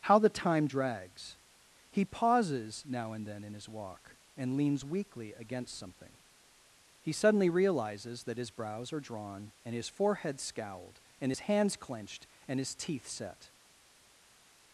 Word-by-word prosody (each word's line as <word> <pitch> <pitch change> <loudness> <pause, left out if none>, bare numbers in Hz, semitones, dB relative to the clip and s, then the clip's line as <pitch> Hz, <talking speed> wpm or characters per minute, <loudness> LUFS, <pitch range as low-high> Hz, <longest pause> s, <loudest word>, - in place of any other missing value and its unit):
How 200 0 +11
the 215 0 +8
time 165 -6 +3
drags! 130 -9 -3 0.5
He 200 - +3
pauses 150 - +3
now 120 -4 -4
and 110 -1 -8
then 105 0 -10
in 105 0 -11
his 105 +1 -13
walk, 105 -4 -12 0.2
and 130 0 -2
leans 145 -1 +3
weakly 140 - -5
against 125 +2 -7
something. 95 -3 -15 0.8
He 160 - -2
suddenly 205 +1 +6
realizes 120 - +1
that 120 0 -6
his 120 -2 -4
brows 110 +3 -7
are 155 - -3
drawn, 105 -5 -10
and 115 -1 -7
his 115 -1 -4
forehead 195 -9 +1
scowled, 100 -8 -8 0.2
and 130 -2 0
his 130 - 0
hands 205 -1 +4
clenched, 110 -7 -10 0.2
and 135 0 -1
his 135 0 -3
teeth 145 -9 -5
set. - - -9
125 Hz, 150 wpm, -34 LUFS, 110-160 Hz, 0.8 s, How